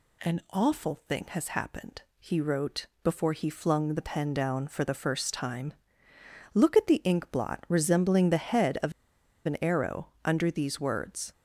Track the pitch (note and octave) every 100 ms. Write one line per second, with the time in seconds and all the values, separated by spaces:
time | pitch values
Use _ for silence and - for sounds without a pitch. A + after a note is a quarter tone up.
0 | _ _ E3+ F3 _ F#3+ B3+ D#4 D3+ D3
1 | _ - - F3 - - - - - -
2 | _ _ - E3+ D3 C#3 C#3+ - - _
3 | E3+ - D#3+ D#3 D#3 - F3 D3+ D3+ D3+
4 | - D3+ D3 C#3 C3+ C3 C3+ - C#3 C3+
5 | C#3+ B2+ - - B2+ B2 C#3 - _ _
6 | _ - - - - G3 D#4 G#4+ - D#4
7 | F3+ F3 - C3 - - - F3 D#3 F3
8 | F#3 F#3+ F3+ E3 - A#3+ D#3 - D3+ -
9 | _ _ _ _ D3+ D3 D#3+ E3+ G#2+ -
10 | - _ - D#3+ E3+ D#3+ C#3 - C#3 A2+
11 | - - - _